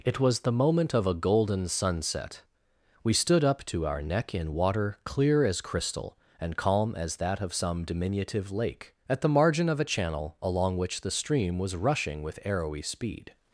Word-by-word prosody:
It 125 Hz, +1 st, 0 dB
was 130 Hz, -3 st, +4 dB
the 125 Hz, -, 0 dB
moment 155 Hz, +4 st, +3 dB
of 115 Hz, -4 st, +3 dB
a 95 Hz, -, +2 dB
golden 100 Hz, +1 st, +2 dB
sunset. 85 Hz, -2 st, -2 dB, 0.6 s
We 115 Hz, -, +3 dB
stood 175 Hz, +6 st, +5 dB
up 140 Hz, 0 st, +3 dB
to 85 Hz, -2 st, -3 dB
our 75 Hz, -1 st, -3 dB
neck 90 Hz, -, -3 dB
in 80 Hz, -6 st, -4 dB
water 100 Hz, +4 st, 0 dB
clear 145 Hz, +1 st, +3 dB
as 90 Hz, -3 st, +1 dB
crystal, -, -, -4 dB, 0.2 s
and 85 Hz, -1 st, -6 dB
calm 105 Hz, +3 st, +2 dB
as 80 Hz, -2 st, -4 dB
that 95 Hz, +4 st, -3 dB
of 90 Hz, -3 st, -5 dB
some 85 Hz, -1 st, -2 dB
diminutive 95 Hz, +4 st, -3 dB
lake, 115 Hz, +3 st, -5 dB, 0.2 s
at 130 Hz, 0 st, 0 dB
the 160 Hz, -, +3 dB
margin 160 Hz, +3 st, +5 dB
of 155 Hz, -1 st, 0 dB
a 155 Hz, -, +2 dB
channel 75 Hz, -, -3 dB
along 90 Hz, 0 st, 0 dB
which 90 Hz, 0 st, -2 dB
the 95 Hz, -, -6 dB
stream 95 Hz, -12 st, 0 dB
was 95 Hz, -1 st, -3 dB
rushing 85 Hz, -, 0 dB
with 80 Hz, -, -9 dB
arrowy 80 Hz, -7 st, -3 dB
speed. -, -, -7 dB
95 Hz, 185 wpm, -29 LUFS, 85-125 Hz, 0.6 s, stood